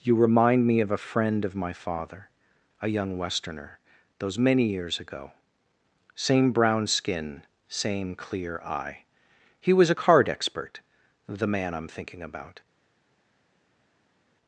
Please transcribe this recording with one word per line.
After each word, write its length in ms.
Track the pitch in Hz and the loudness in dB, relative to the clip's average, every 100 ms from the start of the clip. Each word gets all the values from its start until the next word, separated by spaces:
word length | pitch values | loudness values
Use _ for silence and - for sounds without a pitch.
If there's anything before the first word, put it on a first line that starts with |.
"You 120 | 123 | 4
remind 500 | 113 117 117 120 123 | 4 6 6 6 4
me 140 | 120 113 | 4 2
of 100 | 104 | 2
a 80 | 101 | -2
friend 480 | - 113 110 107 | -2 0 0 0
of 80 | 101 | -2
my 200 | 98 87 | -4 -6
father, 560 | 87 - 82 82 90 - _ _ _ _ _ | -8 -6 -6 -8 -14 -20 _ _ _ _ _
a 60 | 107 | -4
young 320 | 107 98 90 | -2 -4 -4
Westerner, 580 | 90 - - 78 71 - _ _ _ _ | -4 -6 -8 -12 -14 -20 _ _ _ _
those 200 | 98 98 | -6 0
many 280 | 127 131 | 2 4
years 340 | 113 95 87 - | 2 -2 -6 -8
ago. 340 | 90 69 69 _ _ _ _ _ _ _ _ | -10 -14 -14 _ _ _ _ _ _ _ _
Same 360 | - - 131 131 | -8 2 4 4
brown 360 | 117 113 110 107 | 4 4 4 0
skin, 560 | - - 85 76 71 - _ _ | -2 -2 -6 -6 -12 -20 _ _
same 480 | - 117 101 92 | -6 -4 -4 -6
clear 440 | 90 - 98 87 85 | -10 -8 -8 -6 -10
eye. 420 | 76 73 69 71 _ _ _ _ _ _ | -8 -8 -8 -14 _ _ _ _ _ _
He 140 | - | 0
was 180 | 185 165 | 4 4
a 40 | |
card 360 | 170 - 160 98 | 4 6 6 6
expert, 520 | 73 - - - - _ _ _ _ - | -2 -6 -8 -12 -16 _ _ _ _ -14
the 220 | 101 107 | -4 -2
man 260 | 101 92 | -2 -4
I'm 140 | 80 82 | -6 -10
thinking 340 | - 80 90 | -12 -14 -14
about. 380 | 80 78 71 - _ _ _ _ _ _ _ _ _ _ _ _ _ _ _ _ _ _ | -14 -14 -16 -20 _ _ _ _ _ _ _ _ _ _ _ _ _ _ _ _ _ _